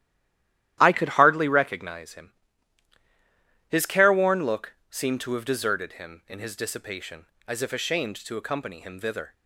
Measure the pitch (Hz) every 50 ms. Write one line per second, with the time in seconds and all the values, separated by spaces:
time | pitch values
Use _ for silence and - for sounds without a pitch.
0 | _ _ _ _ _ _ _ _ _ _ _ _ _ _ _ _ 139 175 170 -
1 | 165 135 - - 143 151 156 160 160 143 139 143 139 - 101 87 95 87 85 85
2 | 80 - - 82 80 - _ _ _ _ _ _ _ _ _ _ _ _ _ _
3 | _ _ _ _ _ _ _ _ _ _ _ _ _ _ - 160 160 - - 190
4 | 196 202 196 190 190 185 190 185 160 120 110 110 - - _ _ _ _ - -
5 | - 131 131 123 - 123 123 120 117 135 135 117 117 110 101 92 92 85 - -
6 | 90 82 82 85 _ _ - 101 110 113 101 - 117 - - 120 - 110 98 87
7 | - - 85 80 - _ _ _ _ - 120 113 131 120 131 123 - - 160 175
8 | 139 107 98 - - - 117 110 - - 143 143 135 101 90 82 - 95 92 95
9 | 104 110 107 98 78 - _ _ _